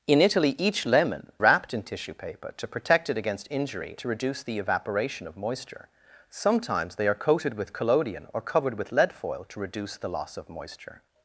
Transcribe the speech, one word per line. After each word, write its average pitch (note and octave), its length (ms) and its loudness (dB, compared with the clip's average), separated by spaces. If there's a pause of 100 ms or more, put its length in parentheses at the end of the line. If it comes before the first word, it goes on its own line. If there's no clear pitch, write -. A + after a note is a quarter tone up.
In C#3+ 120 8
Italy D#3+ 380 6
each G3 280 0
lemon A#2+ 520 2
wrapped B2 360 4
in A2 100 -4
tissue - 300 -10
paper - 440 -12
to A2+ 100 -8
protect E3 420 0
it A#2+ 80 -2
against G2+ 340 -4
injury G#2+ 480 -4
to - 80 -8
reduce C3 340 -4
the A2+ 160 -6
evaporation G2+ 680 -2
of D#2+ 100 -14
moisture. A2 500 -8 (440)
Sometimes A2+ 640 0
they G#2 120 0
are G#2 80 4
coated D3+ 420 2
with G2+ 140 -6
collodion B2 640 0
or A2+ 80 -2
covered C3+ 360 0
with G2+ 140 -6
lead D3+ 220 2
foil D#2+ 360 -8
to - 100 -12
reduce G2+ 380 -6
the F#2+ 120 -8
loss D#2 260 -6
of E2+ 140 -12
moisture. - 540 -14 (220)